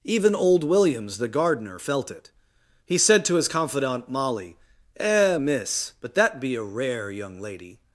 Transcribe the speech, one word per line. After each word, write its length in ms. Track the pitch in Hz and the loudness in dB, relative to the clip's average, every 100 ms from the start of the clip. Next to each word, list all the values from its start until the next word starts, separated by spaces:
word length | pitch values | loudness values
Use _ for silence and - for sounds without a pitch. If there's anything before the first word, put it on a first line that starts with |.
Even 300 | - 220 208 | 0 2 4
old 300 | 202 180 180 | 4 4 4
Williams, 540 | 151 190 190 120 104 98 | 4 4 2 0 -8 -6
the 80 | 117 | -4
gardener, 500 | 135 170 135 107 92 | 0 0 0 -6 -10
felt 320 | - 143 135 | -4 -4 -4
it; 200 | 85 - _ _ _ _ _ _ | -14 -18 _ _ _ _ _ _
he 100 | 175 | 0
said 280 | - 214 - | 6 4 4
to 80 | |
his 140 | 175 143 | 0 2
confidante, 640 | 160 156 139 135 123 120 | -2 -2 -2 -2 -4 -4
Molly 500 | 131 135 110 87 - _ _ _ - | -2 -2 -2 -8 -18 _ _ _ -4
"Eh, 400 | 214 214 196 170 | 0 4 4 4
miss, 580 | 139 139 95 - - _ | 0 -2 -2 -6 -8 _
but 140 | 123 190 | -4 2
that 240 | 214 147 | 2 0
be 160 | 131 120 | -4 -4
a 60 | |
rare 480 | 104 107 131 120 101 | -6 -4 -4 -4 -6
young 300 | 101 98 92 | -8 -10 -10
lady! 400 | 104 92 90 - _ | -12 -12 -16 -20 _